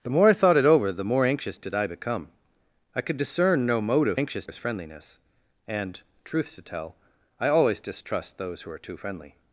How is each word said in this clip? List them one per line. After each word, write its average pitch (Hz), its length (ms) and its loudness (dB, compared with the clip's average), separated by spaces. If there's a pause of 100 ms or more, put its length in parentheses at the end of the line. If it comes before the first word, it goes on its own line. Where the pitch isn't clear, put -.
The 117 60 -6
more 170 200 6
I 208 40 6
thought 180 240 6
it 131 80 4
over, 135 260 6
the 92 120 -4
more 123 220 2
anxious 131 320 -2
did 95 180 -8
I 104 120 0
become. 85 420 -6 (680)
I 127 60 -2
could 151 160 -6
discern 156 480 0
no 120 160 2
motive 113 380 2
anxious 135 320 -4
his - 120 -14
friendliness, 82 640 -10 (460)
and, 101 340 -6 (240)
truth - 320 -4
to 92 60 -18
tell, 80 340 -10 (440)
I 123 80 0
always 143 320 4
distrust - 580 -6
those 90 240 -8
who - 80 -12
are 80 80 -10
too - 180 -12
friendly. 82 420 -12 (180)